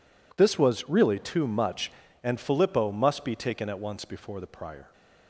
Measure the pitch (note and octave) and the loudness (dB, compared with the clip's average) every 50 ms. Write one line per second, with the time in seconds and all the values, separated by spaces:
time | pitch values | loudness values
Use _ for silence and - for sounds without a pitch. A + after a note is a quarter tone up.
0 | _ _ _ _ _ _ - - F#3+ G#3+ - - D3 B2+ A2+ - - - D3+ A3 | _ _ _ _ _ _ 4 4 4 4 6 4 4 4 4 0 -4 0 4 4
1 | F#3+ A2+ G2+ G2 - - - F3 D3+ A#2+ G#2 A2 A2 F#2 - - - - - - | 4 4 2 0 -4 -4 -2 0 0 0 0 0 0 0 -2 -6 -10 -10 -10 -20
2 | - _ _ _ - B2 A#2+ A2+ - - C#3 C#3+ F#3+ F#3 - B2 A2 G#2 G2 G#2 | -20 _ _ _ -4 -4 -4 -2 -2 -2 2 2 2 2 2 0 0 0 0 2
3 | B2 C#3+ - - - B2+ A2+ - - B2+ A2 - A2 G#2 G2+ F#2+ G#2 G#2 G#2 F#2+ | 2 2 0 0 -6 -6 -6 -4 -4 -6 -4 -4 -6 -6 -6 -8 -8 -10 -10 -10
4 | - _ F#2+ F2+ - - G2+ F#2+ F2+ - - - F#2+ D#2+ D#2 C#2+ C#2 - _ _ | -12 _ -14 -14 -12 -12 -10 -10 -12 -12 -12 -14 -12 -12 -12 -14 -18 -20 _ _
5 | _ _ _ _ _ | _ _ _ _ _